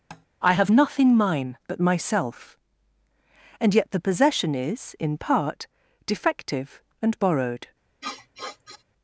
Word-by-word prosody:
I 180 0 +6
have 200 +2 +3
nothing 260 0 +5
mine 145 - 0
but - - -8
myself, 180 - -2 1.0
and 215 -3 +3
yet 220 - +3
the 190 - -3
possession 190 - +2
is, 140 - -6
in 150 -2 -3
part, 285 - -2 0.4
defective 205 - -3 0.2
and 225 0 0
borrowed. 135 - -1
190 Hz, 105 wpm, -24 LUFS, 150-225 Hz, 1.0 s, I